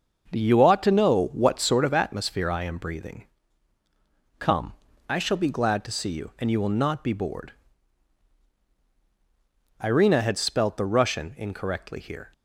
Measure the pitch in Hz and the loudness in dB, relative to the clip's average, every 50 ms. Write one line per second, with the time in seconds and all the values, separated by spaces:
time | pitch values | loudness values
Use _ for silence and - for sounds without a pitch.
0 | _ _ _ _ _ - - 117 110 110 117 117 131 165 196 202 - 208 196 202 | _ _ _ _ _ -8 -4 -2 2 4 6 8 8 6 6 4 4 2 4 4
1 | 214 180 120 98 90 - - - 117 131 - - - - 117 120 147 139 139 151 | 4 4 4 4 2 -2 -2 2 2 2 2 2 -2 0 2 2 2 2 0 0
2 | - - - 104 - - - 101 90 85 87 85 90 87 85 85 - 82 82 - | -2 -2 -6 -8 -8 -6 -4 -4 -2 -2 -2 -4 -4 -6 -8 -8 -8 -8 -10 -10
3 | - - - - - _ _ _ _ _ _ _ _ _ _ _ _ _ _ _ | -10 -12 -14 -16 -20 _ _ _ _ _ _ _ _ _ _ _ _ _ _ _
4 | _ _ _ _ _ _ _ _ - - 104 78 64 - - _ _ _ _ _ | _ _ _ _ _ _ _ _ 0 0 0 0 -2 -8 -16 _ _ _ _ _
5 | _ - 135 175 - - 196 180 185 147 131 127 120 110 107 101 - - - - | _ -6 -4 -4 -2 -2 -2 -2 -2 -4 -2 0 0 0 0 0 -2 -8 -10 -6
6 | - 104 85 78 - - _ - 123 113 113 110 101 101 104 110 135 147 156 143 | -6 -6 -6 -6 -8 -12 _ -4 -2 0 0 0 0 0 0 0 -2 -2 -4 -4
7 | - 123 107 101 98 82 - - - - - _ _ _ _ _ _ _ _ _ | -4 -6 -4 -4 -6 -6 -6 -10 -14 -16 -20 _ _ _ _ _ _ _ _ _
8 | _ _ _ _ _ _ _ _ _ _ _ _ _ _ _ _ _ _ _ _ | _ _ _ _ _ _ _ _ _ _ _ _ _ _ _ _ _ _ _ _
9 | _ _ _ _ _ _ _ _ _ _ _ _ _ _ _ _ - 110 113 151 | _ _ _ _ _ _ _ _ _ _ _ _ _ _ _ _ -2 2 4 4
10 | 196 214 175 123 110 117 104 - - - - 127 113 104 - - 101 98 104 123 | 6 6 4 4 2 0 -2 -2 -4 -4 0 0 0 0 -2 -4 -4 0 2 2
11 | 123 - - - 76 - 139 - 107 101 95 - - 95 90 - _ - - - | 2 2 -2 -6 -8 -10 -10 -10 -10 -10 -8 -6 -6 -6 -6 -6 _ -12 -14 -14
12 | - - - - - - _ _ | -12 -12 -14 -14 -14 -20 _ _